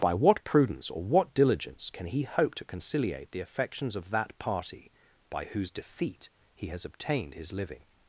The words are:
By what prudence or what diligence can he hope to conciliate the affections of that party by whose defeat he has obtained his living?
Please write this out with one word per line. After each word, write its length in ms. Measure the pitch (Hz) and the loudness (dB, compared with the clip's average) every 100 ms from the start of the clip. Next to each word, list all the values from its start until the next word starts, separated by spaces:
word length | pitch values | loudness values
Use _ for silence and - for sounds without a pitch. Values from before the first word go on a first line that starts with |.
By 140 | 87 | 4
what 280 | 90 160 214 | 6 6 6
prudence 460 | - 151 127 65 - | 4 4 6 0 -6
or 140 | - | -6
what 320 | 92 165 - | 4 4 4
diligence 560 | - 135 87 - - - | 4 4 4 -2 -10 -12
can 140 | - 87 | -8 -4
he 160 | 131 | -4
hope 320 | 135 - 156 | 0 2 2
to 100 | - | 0
conciliate 680 | - 90 - 151 113 69 71 | -8 -6 -2 0 0 -4 -8
the 100 | 92 | -8
affections 560 | 90 - 131 - 131 104 | -6 -4 -4 -4 -4 -4
of 140 | 90 | -2
that 240 | 110 110 - | -2 -2 -6
party 520 | 123 95 - - - _ _ _ _ | -2 -2 -4 -12 -18 _ _ _ _
by 140 | 73 | -8
whose 260 | 76 104 92 | -4 -4 -4
defeat 600 | - - - 165 90 - _ _ _ | -6 -12 -4 -4 -4 -16 _ _ _
he 120 | 85 | -8
has 180 | 90 - | -6 -8
obtained 480 | - - 143 73 | -8 -2 -2 -2
his 180 | 78 78 | -10 -6
living? 300 | 95 92 - _ _ | -6 -6 -8 _ _